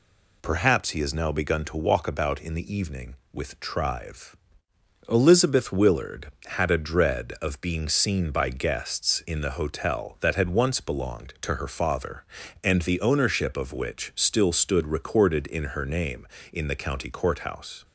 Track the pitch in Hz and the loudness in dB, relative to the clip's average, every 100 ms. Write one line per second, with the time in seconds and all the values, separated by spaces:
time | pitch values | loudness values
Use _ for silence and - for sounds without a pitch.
0 | _ _ _ _ - 82 117 120 - 73 | _ _ _ _ -2 2 4 2 0 -4
1 | 71 78 78 76 73 80 78 78 87 101 | -2 0 0 0 0 0 -2 -2 2 2
2 | - 71 73 - - 80 - 101 85 67 | 2 -2 -2 -2 -4 -6 -4 -4 -4 -8
3 | 60 65 _ 60 - - - 87 71 62 | -12 -16 _ -10 -10 -10 -6 -2 -2 -4
4 | 50 - - - _ - _ _ _ _ | -10 -16 -20 -20 _ -20 _ _ _ _
5 | - 117 143 180 165 131 - 95 104 78 | 2 6 8 8 8 2 2 6 6 6
6 | 50 50 - _ - - 90 82 76 85 | -2 -12 -16 _ -10 -2 2 2 2 2
7 | 78 62 60 - 80 71 90 82 78 - | 4 2 -6 -6 -6 -4 -4 -4 -2 0
8 | 107 98 82 71 67 65 82 64 - - | 0 0 0 0 -2 0 -2 -2 -4 -4
9 | - - - 78 71 71 76 - 87 57 | -2 -4 -4 -4 -4 -2 -4 -2 -2 -2
10 | 52 - 82 95 90 92 131 123 - 71 | -6 -2 0 2 2 2 2 0 -4 -4
11 | 64 57 62 - - 71 71 - 82 65 | -4 -8 -14 -10 -6 -4 -6 -2 -2 0
12 | - - _ - - - 98 92 85 90 | -4 -14 _ -18 -18 -6 2 2 2 2
13 | 107 143 117 - 73 71 65 65 60 - | 2 2 2 0 -2 -4 -6 -6 -6 -6
14 | - - - 113 95 85 - 92 78 76 | -10 -2 0 4 4 2 2 2 2 -4
15 | - 113 98 78 71 80 71 76 69 80 | 0 4 6 4 -2 -6 -4 -4 -4 -2
16 | 78 62 - - - - 73 71 76 67 | -2 -6 -14 -20 -12 -6 -4 -4 -4 -6
17 | - - 90 85 - 50 - - - | -8 -2 0 0 -6 -10 -14 -16 -18